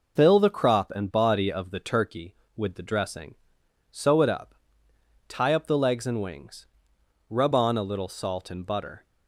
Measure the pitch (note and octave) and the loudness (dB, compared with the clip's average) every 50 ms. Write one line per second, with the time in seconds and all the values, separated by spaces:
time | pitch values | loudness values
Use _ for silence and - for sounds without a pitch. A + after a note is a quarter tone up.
0 | _ _ _ - D3 E3 G3 G#3 G3+ G3+ G3+ - - B2+ A2 G2+ F#2+ _ - G2+ | _ _ _ 4 6 8 8 6 6 2 2 2 4 4 4 4 2 _ -6 -6
1 | G2+ F#2+ - A2 A2+ A2+ G#2+ G2+ G2 G2 E2 F#2+ F#2 F2+ F#2+ F2+ _ - - A#2 | -6 -2 0 2 2 4 2 2 0 -2 -2 -4 -8 -8 -10 -12 _ -2 0 0
2 | G#2+ - - F2 E2 F2 _ _ _ _ _ - G#2+ G2 F2+ - F2 - A2 G#2+ | 0 -2 -6 -16 -16 -16 _ _ _ _ _ -6 -6 -6 -6 -10 -8 -4 -4 -4
3 | F#2+ - - D#2+ D#2+ - - _ _ _ _ _ _ _ _ _ _ _ _ - | -4 -4 -8 -14 -14 -16 -18 _ _ _ _ _ _ _ _ _ _ _ _ -2
4 | - C#3 D3 D#3+ D3+ A#2+ F#2+ - - _ _ _ _ _ _ _ _ _ _ _ | 2 4 4 4 4 2 0 -4 -8 _ _ _ _ _ _ _ _ _ _ _
5 | _ _ _ _ _ _ - - B2+ C#3 D#3 D#3+ D#3 - D3+ C#3+ C3+ B2+ B2+ A#2 | _ _ _ _ _ _ -4 -2 0 0 0 0 0 -2 -2 0 2 0 0 -2
6 | A2+ B2+ A#2+ A2 G2+ F#2 D#2+ C#2+ C#2 - - - _ _ _ _ _ _ _ _ | -4 -6 -4 -4 -4 -6 -8 -12 -16 -20 -20 -20 _ _ _ _ _ _ _ _
7 | _ _ _ _ _ _ G#2+ A#2+ C3+ D3 C#3+ B2+ A#2 A#2 A#2 A2+ G2+ G2 G#2 G2 | _ _ _ _ _ _ -2 -2 0 2 2 2 2 2 0 -2 -2 -4 -4 -6
8 | F#2+ F#2 - - - G2 F#2 F#2 - - F2+ F2+ F2+ - G#2 G2+ F2 C#2+ - - | -6 -8 -8 -8 -6 -6 -6 -6 -8 -10 -12 -10 -6 -6 -6 -6 -6 -10 -16 -18
9 | _ _ _ _ _ | _ _ _ _ _